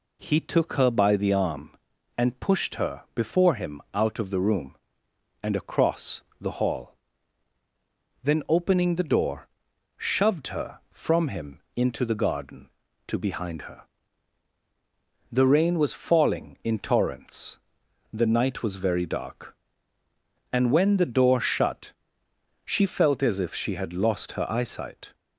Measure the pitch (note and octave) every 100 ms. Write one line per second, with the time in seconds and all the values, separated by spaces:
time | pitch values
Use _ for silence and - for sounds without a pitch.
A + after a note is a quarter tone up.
0 | _ _ - D#3 - E3+ D#3+ - B2+ A2+
1 | G2+ G#2 G2+ F#2+ F2+ C#2+ C#2+ _ _ _
2 | _ - B2 - - F#3+ - - E2+ C#2
3 | - - A2+ F#3 F#3 G#2+ E2 D2 - G2+
4 | A2 - F#2+ F#2+ G2 G2 C#2 _ _ _
5 | _ _ _ _ G#2+ G2 - - A2+ -
6 | - - _ _ G2 - G2+ D2 B1 _
7 | _ _ _ _ _ _ _ _ _ _
8 | _ _ C3+ D#3 - E3+ E3+ F#3 F3 E3+
9 | D#3 A2+ D2+ C#2+ - _ _ _ _ _
10 | - - G#3+ F3 - F2+ - - _ -
11 | - E3 D#3 F#2+ D2 C#2 _ - B2 -
12 | A#2 G#2+ G2+ C#2+ C#2+ C3 G2 _ _ _
13 | - G2 G2 - F2+ D#2+ - - _ _
14 | _ _ _ _ _ _ _ _ _ _
15 | _ _ _ A#2+ C3 D3 E3 F3 D3+ -
16 | - E3 C#3 E2+ D2 - A2+ A2+ - A#2+
17 | F2+ C2+ - - - - _ _ _ _
18 | _ G#2+ A2+ A#2 C3 B2+ A2 F#2+ F#2 F2+
19 | F2 D2 B1+ - - _ _ _ _ _
20 | _ _ _ _ _ B2+ B2 D3 G3 G3+
21 | D#3+ A#2+ B2+ B2+ - - G2 - - _
22 | _ _ _ _ _ _ - - G3 -
23 | D#3 C3+ C3 G2 F2+ - - F#2 F2+ F2+
24 | A2 G#2 - - F2+ A2+ A#2+ - B1+ -
25 | - _ _